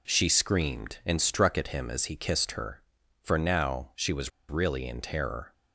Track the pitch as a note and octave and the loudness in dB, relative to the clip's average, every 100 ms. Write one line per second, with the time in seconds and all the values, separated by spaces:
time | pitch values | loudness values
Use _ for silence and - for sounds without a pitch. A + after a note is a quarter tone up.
0 | - - F2 - - F#2+ D2+ A#1+ G#1 - | 0 2 4 4 4 2 2 -2 -10 -6
1 | - E2 - - F#2+ - - C#2+ A#1+ A#1+ | -2 2 2 4 4 4 -2 -4 -4 -4
2 | - - - E2 - - G#1+ - _ _ | -4 -4 -2 0 -2 -4 -8 -10 _ _
3 | _ _ - D#2+ E2 F2+ C#2 B1+ B1 - | _ _ 0 2 4 2 2 -2 -8 -6
4 | - C#2+ C2 _ - D2+ F2+ C2 B1+ A#1+ | -2 -2 -4 _ -4 0 0 0 -4 -8
5 | - D#2 C2+ A#1 - _ _ | -4 -2 -2 -4 -10 _ _